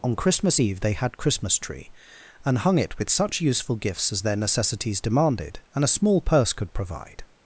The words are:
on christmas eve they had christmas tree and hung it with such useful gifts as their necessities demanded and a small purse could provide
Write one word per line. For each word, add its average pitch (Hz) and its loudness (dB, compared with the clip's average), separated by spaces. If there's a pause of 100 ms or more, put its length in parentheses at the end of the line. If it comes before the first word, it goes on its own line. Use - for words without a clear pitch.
on 123 0
christmas - 2
eve 98 0
they 107 0
had 120 -4
christmas - 0
tree - -10 (520)
and 131 2
hung 175 4
it - -2
with 104 -2
such - 0
useful 131 0
gifts 101 -4
as 101 -4
their 104 0
necessities 107 -2
demanded 113 0 (160)
and 143 2
a 143 2
small 202 4
purse 135 4
could - -6
provide - -6 (220)